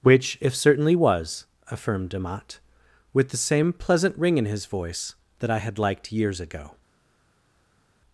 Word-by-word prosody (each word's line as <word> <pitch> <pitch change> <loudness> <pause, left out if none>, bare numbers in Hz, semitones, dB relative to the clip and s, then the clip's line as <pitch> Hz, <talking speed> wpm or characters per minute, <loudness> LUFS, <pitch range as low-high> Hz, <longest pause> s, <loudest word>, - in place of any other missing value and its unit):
Which 130 0 +6
if 135 -3 0
certainly 150 +4 +5
was," 85 - +1 0.2
affirmed 95 -2 -5
Demotte, 95 0 -8 0.5
with 135 0 +2
the 125 - -4
same 150 +7 +2
pleasant 180 +1 +1
ring 170 -1 +3
in 115 - +1
his 105 -1 -5
voice 90 -4 -7 0.2
that 120 - -3
I 110 - +1
had 110 0 -6
liked 100 +1 -2
years 105 -4 -2
ago. 75 -3 -13
115 Hz, 145 wpm, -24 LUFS, 95-150 Hz, 0.5 s, Which